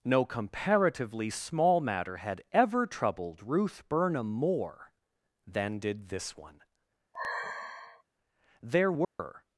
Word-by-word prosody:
No 130 0 +5
comparatively 120 - +1
small 170 +8 +4
matter 95 - -3
had 95 -1 -6
ever 240 +3 +5
troubled 85 - -3
Ruth 175 - 0
Burnham 155 -8 +1
more 145 +12 -2 0.5
than 105 +1 -3
did 105 -1 -4
this 95 -2 -6
one. 75 -1 -20 2.0
There 180 +11 +4
were 175 +1 -4
120 Hz, 100 wpm, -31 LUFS, -, 2.0 s, No